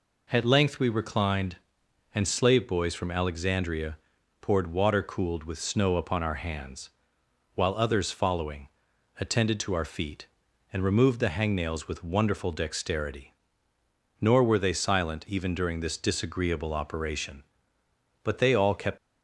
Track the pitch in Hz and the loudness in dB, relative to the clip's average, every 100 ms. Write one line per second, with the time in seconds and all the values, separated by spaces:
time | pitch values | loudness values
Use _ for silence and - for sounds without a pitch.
0 | _ _ _ 123 117 139 147 - 127 110 | _ _ _ 0 4 6 4 2 0 0
1 | - 110 101 98 95 - _ _ _ _ | -2 0 2 0 -2 -6 _ _ _ _
2 | _ 110 98 - 123 127 - 87 87 - | _ -2 -2 2 4 4 2 -2 -2 -4
3 | 90 90 92 82 92 95 85 80 78 78 | -4 0 -2 0 -2 0 -2 -4 -6 -8
4 | _ _ _ _ - 98 85 87 104 101 | _ _ _ _ 0 0 2 2 4 2
5 | - - 90 82 76 80 - 107 98 87 | 0 -4 -2 -4 -6 -8 -4 2 2 2
6 | 80 90 82 73 85 78 67 67 - _ | 0 -2 -2 -4 -6 -8 -10 -16 -18 _
7 | _ _ _ _ _ - 92 104 117 110 | _ _ _ _ _ 0 0 2 2 2
8 | 87 - 95 87 76 73 69 _ _ _ | 0 -2 0 0 -4 -8 -16 _ _ _
9 | _ - 101 - 110 104 - 87 80 - | _ -10 -2 0 0 -2 -2 -2 -4 -6
10 | 76 73 - _ _ _ _ 98 95 104 | -8 -8 -20 _ _ _ _ -2 2 4
11 | 135 117 117 80 107 95 82 80 - - | 4 2 -2 0 0 0 -2 -4 -6 -10
12 | 85 95 110 98 92 80 80 - - 80 | -2 0 2 0 -4 -4 -6 -6 -4 -4
13 | 73 69 - _ _ _ _ _ _ _ | -4 -10 -18 _ _ _ _ _ _ _
14 | _ _ 107 127 120 107 92 85 - 95 | _ _ 4 6 6 4 2 -2 0 2
15 | 82 82 - 98 92 85 87 82 82 - | 0 -6 -6 -6 -4 -2 -2 -2 -4 -2
16 | 107 - 85 90 87 80 80 76 73 80 | -2 -2 -6 -2 -2 -2 -2 -4 -6 -6
17 | 78 76 - 69 _ _ _ _ _ _ | -6 -6 -8 -14 _ _ _ _ _ _
18 | _ _ - 104 127 117 101 104 101 - | _ _ -6 2 2 4 4 2 -4 -6
19 | _ _ | _ _